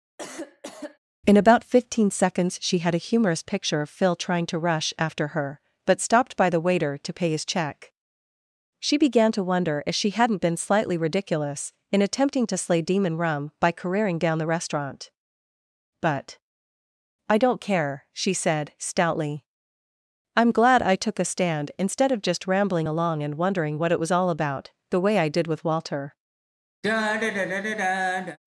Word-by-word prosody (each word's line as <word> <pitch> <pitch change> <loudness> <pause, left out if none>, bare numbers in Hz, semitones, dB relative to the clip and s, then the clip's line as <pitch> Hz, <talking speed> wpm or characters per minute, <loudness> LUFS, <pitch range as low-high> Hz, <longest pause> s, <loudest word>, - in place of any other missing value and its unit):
In 205 0 +9
about 225 +3 +7
fifteen 240 -4 +2
seconds 185 -1 0
she 185 - +1
had 170 0 -1
a 170 -1 -2
humorous 225 -9 +2
picture 175 -6 -2
of 150 - -5
Phil 185 +1 +1
trying 175 0 -2
to 170 - -3
rush 160 -2 0
after 160 -1 -2
her, 145 -2 -5 0.3
but 185 -1 +4
stopped 250 +2 +2
by 185 -3 +4
the 170 -1 +1
waiter 165 -5 0
to 180 - -8
pay 170 -1 -2
his 155 -1 -3
check. - - -4 0.9
She 295 -1 +1
began 235 -8 +5
to 210 -3 -2
wonder 180 -5 -1
if - - -1
she 210 - +1
hadn't 220 -3 +1
been 170 -1 +1
slightly 190 -1 +1
ridiculous 160 -4 -3 0.2
in 200 0 +4
attempting 265 +5 +1
to 185 -3 -3
slay 170 -2 +1
Demon 185 -1 0
Rum 155 -3 -3
by 170 - +4
careering 180 0 -2
down 160 -1 +1
the 160 - -2
restaurant. 155 -4 -4 0.9
But - - -3 0.9
"I 215 +1 +4
don't 250 -2 +2
care!" 150 -8 -2
she 195 -3 -1
said, 155 -5 -1
stoutly. 155 -6 -2 0.9
"I'm 230 +1 +6
glad 240 +2 +6
I 190 - +4
took 215 +1 -4
a 185 - +1
stand 165 -5 -2
instead 265 +9 +1
of 250 -5 0
just 180 0 -2
rambling 190 -4 +1
along 160 -1 -1
and 145 0 -5
wondering 170 -3 -1
what 170 +1 +1
it 165 - +1
was 165 - -3
all 180 0 +3
about, 150 -5 -3 0.2
the 185 - +2
way 205 +2 +2
I 160 -3 +2
did 165 +2 -1
with 155 -1 -4
Walter." 155 -4 -4
175 Hz, 160 wpm, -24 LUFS, 160-200 Hz, 0.9 s, In